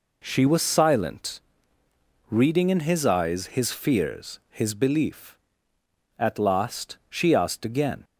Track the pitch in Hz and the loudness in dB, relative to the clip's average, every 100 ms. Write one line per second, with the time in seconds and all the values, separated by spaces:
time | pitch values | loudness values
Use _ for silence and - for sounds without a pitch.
0 | _ _ - - 135 165 - - 160 127 | _ _ -4 2 2 2 2 4 4 4
1 | 80 - - - _ _ _ _ _ _ | 0 -8 -14 -14 _ _ _ _ _ _
2 | _ _ _ 107 139 165 180 190 151 175 | _ _ _ 2 2 2 2 0 0 0
3 | 135 90 82 90 - - 120 - - 113 | 2 2 0 -4 -4 -4 -4 -4 0 0
4 | 76 50 - - _ - 110 104 135 151 | -2 -6 -16 -20 _ -6 -4 0 -2 0
5 | 110 - - _ _ _ _ _ _ _ | -4 -6 -20 _ _ _ _ _ _ _
6 | _ - 110 - 101 92 113 - - - | _ -4 -4 0 0 2 -2 -8 -14 -18
7 | _ - 170 127 87 - 113 120 143 - | _ -2 2 2 2 -4 -6 -4 -4 -6
8 | - | -14